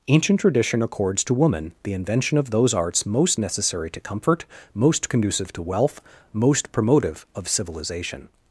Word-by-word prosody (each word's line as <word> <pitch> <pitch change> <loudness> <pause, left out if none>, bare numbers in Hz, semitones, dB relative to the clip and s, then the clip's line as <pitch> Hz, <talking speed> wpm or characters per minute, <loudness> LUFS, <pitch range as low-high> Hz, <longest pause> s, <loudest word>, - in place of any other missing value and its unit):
Ancient 160 +8 +4
tradition 120 - +2
accords 95 -4 -1
to - - +1
woman 125 - +1
the 100 - -5
invention 120 +10 0
of 140 -4 -2
those 115 +2 +3
arts 85 -5 0
most 135 - +2
necessary 100 -5 -2
to - - -11
comfort, 160 +12 -2 0.3
most 150 +8 +2
conducive 100 -5 -1
to 90 - -9
wealth, 105 - -1 0.3
most 125 +7 +2
promotive 120 - +1
of - - -9
civilization. 85 0 -4
115 Hz, 155 wpm, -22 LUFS, 95-145 Hz, 0.3 s, Ancient